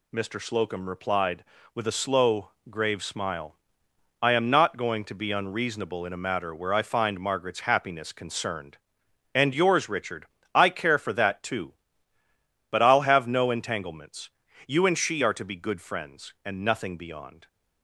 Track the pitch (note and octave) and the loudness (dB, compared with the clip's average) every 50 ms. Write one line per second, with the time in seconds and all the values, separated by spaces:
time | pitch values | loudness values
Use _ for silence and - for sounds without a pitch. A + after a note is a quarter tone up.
0 | _ _ - A2+ A2 - - G2+ - - A#2 A2+ A2+ - - F#2+ F#2 F#2 F#2 - | _ _ -6 -6 -6 -4 -8 -12 -8 -4 -2 -2 0 -2 -4 -8 -6 -8 -8 -6
1 | - A#2 G2+ G2+ F#2+ F2+ F2 E2+ - _ _ - - - _ A#2+ G#2+ A2+ - - | -2 0 2 2 2 0 -2 -6 -12 _ _ -20 -20 -12 _ -6 -4 -4 -4 -4
2 | - C3 C3+ C3 B2+ A#2+ A2 G#2 G2 - _ _ _ B2 G2+ G#2+ A2 G#2+ G#2 G2 | -2 2 4 4 4 4 2 0 -4 -10 _ _ _ -14 -4 -2 -2 -2 -2 -4
3 | - - - G#2 G2 F#2+ F2+ E2 D#2 D2+ _ _ _ _ _ _ _ _ _ _ | -6 -10 -6 -4 -4 -4 -4 -6 -8 -12 _ _ _ _ _ _ _ _ _ _
4 | _ _ _ _ A#2+ A#2+ A#2+ A#2 A#2 A#2+ C3+ D3 E3 E3 - B2 A#2+ A#2 A2+ G#2+ | _ _ _ _ 0 2 2 2 2 4 4 4 4 4 0 -4 -2 -2 -2 -4
5 | G2+ - A2 F2+ G#2+ G#2 G2+ G2+ G2 F#2+ F#2+ A2+ B2 A#2+ G#2+ G#2+ F#2+ D#2+ F2+ F2 | -6 -8 -8 -8 -4 -4 -4 -4 -4 -4 -4 -4 -4 -4 -4 -6 -8 -6 -6 -8
6 | F2 F2+ F2+ F2+ F#2 F#2+ F#2 F2+ F2 E2 D#2+ D#2 F2+ F#2 G2+ G#2+ A2 - - A#2+ | -6 -6 -8 -6 -4 -2 -2 -2 -4 -6 -10 -6 -4 0 0 0 0 0 0 0
7 | A2+ G#2+ G2+ F2+ F#2+ G2+ F#2+ F#2 E2 F#2 F2+ - - - A#2+ G2+ - G2 F2 D#2+ | 0 0 -2 -4 -2 -2 -2 -2 -4 -10 -12 -8 0 0 0 0 0 -4 -12 -10
8 | D2+ - - - F#2 D#2+ - - - F#2+ E2+ D#2 C#2+ C#2+ - _ _ _ _ _ | -12 -14 -14 -14 -14 -10 -8 -6 -6 -6 -6 -6 -10 -16 -20 _ _ _ _ _
9 | _ _ _ _ _ _ _ C3 C#3 C#3 B2+ C#3 F3 F#3+ F#3 D#3 - - G2+ F2+ | _ _ _ _ _ _ _ 2 2 2 2 2 4 4 4 2 0 -2 -6 -6
10 | - - F2 D#2 - _ _ _ _ _ _ C#3 F3 F#3 F3+ - - E3+ D3+ C#3 | -6 -8 -12 -12 -14 _ _ _ _ _ _ 6 6 6 4 0 2 2 2 2
11 | - B2+ G2+ A#2 A2 G2+ G2+ _ - - C3+ G#2+ E2 C2+ _ _ _ _ _ _ | 0 -2 0 2 2 2 2 _ -8 -6 -6 -6 -6 -8 _ _ _ _ _ _
12 | _ _ _ _ _ _ _ _ _ _ _ _ _ _ - A2 A2+ B2 C3+ C#3 | _ _ _ _ _ _ _ _ _ _ _ _ _ _ 2 6 8 8 8 8
13 | C#3+ C3+ C#3 C#3 A#2+ A#2+ B2 B2+ B2+ B2 A#2+ A#2 - - A#2 G#2 F2+ F2 D#2+ D#2 | 6 6 6 6 4 2 0 2 2 2 0 -2 -2 -4 -4 -4 -4 -8 -10 -12
14 | D2 - - - - - _ _ _ _ _ - - - C3+ E3 F#3+ F#3+ E3+ - | -16 -16 -16 -16 -16 -16 _ _ _ _ _ -20 -10 0 2 4 4 4 2 2
15 | - - E3 D3+ B2+ A2 G2 - G#2+ F#2 G2+ F2 - G#2+ G#2 E2 - - G#2 F2 | -2 -2 0 2 2 2 2 0 -6 -10 -10 -6 -4 -4 -4 -4 -6 -8 -6 -6
16 | D#2 C#2+ C#2 - - - - _ _ G2+ G2 F#2+ G2 A2+ A2 - - F#2+ F2+ D#2+ | -6 -8 -14 -18 -20 -20 -20 _ _ -8 -8 -2 0 0 0 0 -2 -8 -8 -8
17 | F2 E2 D#2+ D2 C2+ C2+ D2 E2 - _ _ _ _ _ _ _ | -10 -12 -12 -12 -14 -16 -18 -20 -20 _ _ _ _ _ _ _